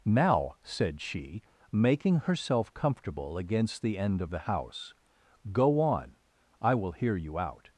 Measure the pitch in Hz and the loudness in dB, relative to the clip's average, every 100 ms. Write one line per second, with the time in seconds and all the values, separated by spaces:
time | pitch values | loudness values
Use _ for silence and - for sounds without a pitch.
0 | 110 113 180 95 67 - - - 92 76 | 4 4 4 2 0 -8 -14 -2 -2 -2
1 | - - 69 98 _ _ - 107 120 147 | -8 -8 -8 -12 _ _ -4 2 4 4
2 | 196 175 - 180 - 123 107 - 147 135 | 2 2 2 -2 0 0 0 -2 -2 -2
3 | - 73 71 90 90 110 113 - 113 98 | -6 -8 -6 -6 -2 0 0 0 -4 0
4 | 101 92 87 87 - 92 62 - - - | 0 0 -2 -4 -2 -4 -4 -12 -16 -20
5 | _ _ _ _ 104 98 135 147 156 110 | _ _ _ _ -6 2 4 4 2 0
6 | - - _ _ _ _ 113 127 92 82 | -4 -20 _ _ _ _ 2 2 0 -2
7 | 123 98 78 78 85 60 - | 0 0 -2 -4 -6 -8 -20